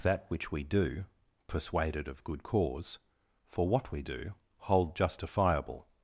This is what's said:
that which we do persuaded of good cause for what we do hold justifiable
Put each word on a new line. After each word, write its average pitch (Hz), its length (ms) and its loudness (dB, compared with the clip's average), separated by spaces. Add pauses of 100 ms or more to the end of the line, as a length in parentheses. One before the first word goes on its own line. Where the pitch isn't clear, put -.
that 95 260 2
which - 220 -4
we 76 120 -2
do 80 420 0 (400)
persuaded 78 600 -2
of 67 160 -10
good 76 180 -6
cause 82 560 -2 (480)
for 87 220 0
what 117 260 0
we 73 100 -4
do 71 320 -8 (240)
hold 90 380 2
justifiable - 960 0 (140)